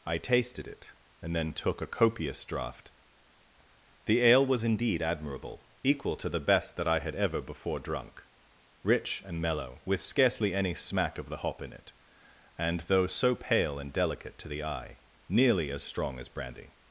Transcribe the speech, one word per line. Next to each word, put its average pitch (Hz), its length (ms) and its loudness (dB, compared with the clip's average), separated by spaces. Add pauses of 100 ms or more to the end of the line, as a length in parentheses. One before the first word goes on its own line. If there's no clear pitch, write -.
I 82 140 -2
tasted - 500 0
it, - 260 -16 (280)
and 85 140 -2
then 80 180 2
took - 280 -2
a 80 60 -4
copious 85 560 0
draught. 65 480 -6 (1120)
The 113 160 4
ale 123 240 8
was 127 180 2
indeed 110 380 2
admirable, 73 640 -4 (180)
equal 131 340 2
to 92 120 -4
the 82 100 0
best 92 380 2
that 85 100 0
I 80 120 4
had 73 160 -4
ever 82 240 0
before 73 400 -6
drunk, 67 440 -8 (600)
rich - 420 0
and 85 160 -4
mellow, 73 440 -2
with 95 160 2
scarcely 113 540 2
any 95 180 0
smack 85 460 0
of 71 100 -10
the 73 80 -6
hop 78 240 -4
in 67 100 -10
it, - 200 -18 (680)
and 85 240 0
though 92 240 4
so 123 300 2
pale 85 420 0
and 71 160 -8
delicate 80 460 -2
to - 80 -12
the 76 160 -6
eye, 71 340 -8 (320)
nearly 101 400 4
as 69 140 -4
strong 69 360 -4
as 62 80 -10
brandy. 62 440 -10 (180)